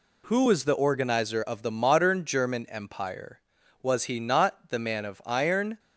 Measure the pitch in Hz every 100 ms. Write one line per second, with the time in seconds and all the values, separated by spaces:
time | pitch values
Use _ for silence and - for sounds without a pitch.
0 | _ _ - 240 262 175 135 135 143 131
1 | 123 117 107 110 110 110 110 110 123 156
2 | 180 190 156 135 123 120 113 110 101 -
3 | 95 95 - - _ _ _ _ 127 127
4 | - 120 117 139 190 - _ 120 113 110
5 | 104 95 - 123 156 190 208 220 _